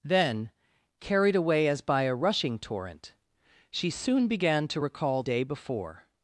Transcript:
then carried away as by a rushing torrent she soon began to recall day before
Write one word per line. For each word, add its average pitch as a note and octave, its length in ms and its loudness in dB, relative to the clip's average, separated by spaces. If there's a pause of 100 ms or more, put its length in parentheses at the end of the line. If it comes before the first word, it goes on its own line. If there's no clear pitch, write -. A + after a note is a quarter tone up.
then C#3+ 480 2 (480)
carried G3 360 2
away D#3+ 320 4
as C#3+ 140 0
by C3+ 220 2
a C3 120 0
rushing C#3 440 0
torrent F#2 540 -10 (560)
she - 200 -4
soon B3+ 380 0
began E3 420 2
to D#3 120 -4
recall C#3 440 -2
day B2 220 -2
before A#2+ 640 -8 (180)